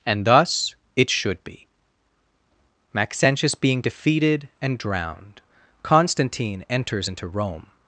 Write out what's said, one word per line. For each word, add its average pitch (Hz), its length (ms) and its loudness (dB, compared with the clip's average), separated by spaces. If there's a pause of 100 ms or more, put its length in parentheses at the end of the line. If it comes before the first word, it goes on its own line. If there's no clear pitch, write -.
And 104 200 -2
thus 131 480 4 (220)
it 127 140 2
should - 340 -2
be. - 240 -20 (1300)
Maxentius 135 600 0
being 131 260 0
defeated 151 680 0 (120)
and 135 160 -4
drowned, 95 640 -6 (420)
Constantine 127 880 2
enters 123 380 -4
into 95 200 -8
Rome. 90 400 -6 (200)